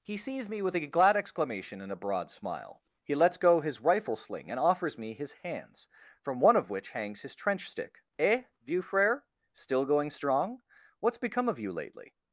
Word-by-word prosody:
He 210 0 -6
sees 260 +1 -5
me 215 0 -5
with 185 -2 -1
a 165 -4 -1
glad 185 +7 +6
exclamation 110 - -3
and 95 0 -10
a 100 - -5
broad 100 +2 -3
smile. - - -9 0.2
He 145 - -2
lets 170 +4 +5
go 175 -2 +6
his 150 -8 -5
rifle 180 +8 +3
sling - - -10
and - - -4
offers 180 -4 +2
me 110 -1 -8
his 145 +4 -8
hands, - - -8 0.3
from - - -4
one - - +9
of - - +2
which 95 - -6
hangs 105 -3 -6
his 140 - -9
trench 200 -2 -1
stick 465 +2 -9
"Eh, 240 +4 +4 0.2
vieux 345 +6 -1
frere, 210 - +2 0.3
still 130 +1 -1
going 145 +1 +2
strong? 145 - -1 0.4
What's 235 0 +1
become 245 0 -1
of 225 - -3
you 100 -4 -5
lately?" - - -10
175 Hz, 200 wpm, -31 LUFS, 135-215 Hz, 0.4 s, one